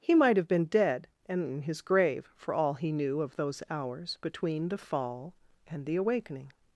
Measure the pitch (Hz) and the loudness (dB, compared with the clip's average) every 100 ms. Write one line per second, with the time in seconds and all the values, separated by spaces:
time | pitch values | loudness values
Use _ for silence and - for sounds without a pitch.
0 | - 339 262 196 170 175 160 214 185 127 | 6 6 8 6 4 2 4 2 2 0
1 | - _ - 185 151 135 147 156 - 190 | -6 _ -6 -4 -2 -4 -6 -8 2 4
2 | 170 127 - _ - 156 151 143 160 151 | 4 0 -10 _ -4 0 0 0 -4 -2
3 | 143 147 143 - 143 139 - 151 131 131 | -2 -2 -4 -4 -4 -6 -8 -6 -6 -8
4 | 175 - 165 - 170 156 170 196 - 147 | -10 -8 -8 -4 -4 -2 -4 -6 -4 -4
5 | 123 123 151 - _ _ _ 156 139 175 | -4 -8 -14 -18 _ _ _ -10 -4 -2
6 | 196 247 - 135 135 _ _ | 0 -2 -6 -14 -14 _ _